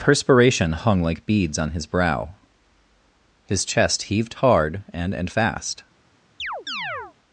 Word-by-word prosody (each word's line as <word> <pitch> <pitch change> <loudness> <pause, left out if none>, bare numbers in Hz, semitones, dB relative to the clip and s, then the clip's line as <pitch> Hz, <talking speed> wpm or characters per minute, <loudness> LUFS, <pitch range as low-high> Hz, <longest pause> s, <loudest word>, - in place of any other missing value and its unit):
Perspiration 130 - +5
hung 90 +3 +1
like 80 -1 -4
beads 95 -8 0
on 80 -1 -3
his 80 -2 -6
brow. 90 -5 -1 1.1
His - - 0
chest - - +1
heaved 115 +3 -2
hard 100 - +2
and 85 +4 -5
and 90 -3 -6
fast. - - -2
90 Hz, 115 wpm, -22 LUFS, 80-115 Hz, 1.1 s, Perspiration